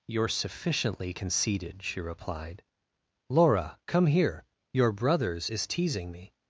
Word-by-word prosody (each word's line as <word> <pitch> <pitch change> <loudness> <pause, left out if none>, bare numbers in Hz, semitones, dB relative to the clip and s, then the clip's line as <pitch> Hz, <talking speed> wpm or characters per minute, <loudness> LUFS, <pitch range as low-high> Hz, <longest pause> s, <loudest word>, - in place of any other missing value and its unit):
"You're 115 0 0
sufficiently 100 - -2
conceited," 95 0 -1
she 95 - -4
replied. 85 0 -9 0.6
"Laura, 160 +3 +4
come 175 -1 +4
here; 160 +1 +2 0.3
your 125 -3 +4
brothers 105 - 0
is 110 -3 -2
teasing 140 - -2
me." 90 +3 -17
100 Hz, 120 wpm, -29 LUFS, 90-135 Hz, 0.6 s, Laura